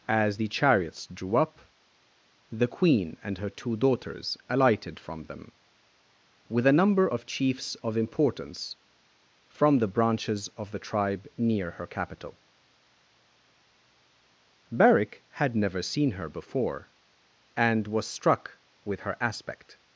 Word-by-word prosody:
As 105 -1 +2
the 110 - -1
chariots 105 - +2
drew 95 +4 -5
up, 155 +1 +2 0.9
the 120 +2 +1
queen 120 - +2
and 100 -2 -5
her 100 +2 -5
two 115 +3 -5
daughters 130 +1 0
alighted - - +2
from 80 -1 -11
them, - - -14 1.0
with 120 +3 0
a 135 - +8
number 190 +4 +5
of 120 0 -4
chiefs 130 -1 -2
of 115 -1 -3
importance 115 +3 -1 0.7
from 150 -2 +4
the 110 - +2
branches 110 0 0
of 105 -2 -9
the 100 - -6
tribe 100 -2 -2
near 110 -7 0
her - - -10
capital. - - -8 2.3
Beric - - +5
had 140 -5 -1
never 100 -4 0
seen 145 +8 +1
her 90 -6 -8
before, 75 - -5 0.7
and 115 -3 +3
was 110 +1 -2
struck - - 0 0.3
with - - -5
her - - -5
aspect. - - -5
110 Hz, 125 wpm, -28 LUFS, 100-130 Hz, 2.3 s, a